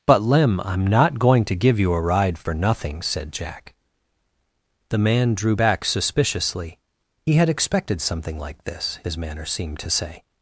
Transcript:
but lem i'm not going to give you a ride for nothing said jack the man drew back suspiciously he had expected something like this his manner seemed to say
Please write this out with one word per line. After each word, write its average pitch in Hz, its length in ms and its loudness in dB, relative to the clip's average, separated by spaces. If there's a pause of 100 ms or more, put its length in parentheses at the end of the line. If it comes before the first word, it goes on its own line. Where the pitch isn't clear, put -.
but 117 160 6
lem 120 400 4
i'm 95 240 -2
not 120 340 4
going 123 260 6
to 98 100 -2
give 110 240 2
you 92 140 2
a 85 80 0
ride 87 360 0
for - 160 -6
nothing 82 480 -2
said 73 300 -6
jack - 420 -12 (1160)
the 110 80 0
man 113 380 2
drew 107 200 0
back 107 320 2
suspiciously - 920 -4 (460)
he 156 80 2
had 160 160 4
expected 156 520 -2
something 80 380 -6
like 71 260 -12
this - 380 -8
his 80 140 -6
manner 80 280 -8
seemed 78 360 -8
to 82 100 -8
say 82 320 -6 (200)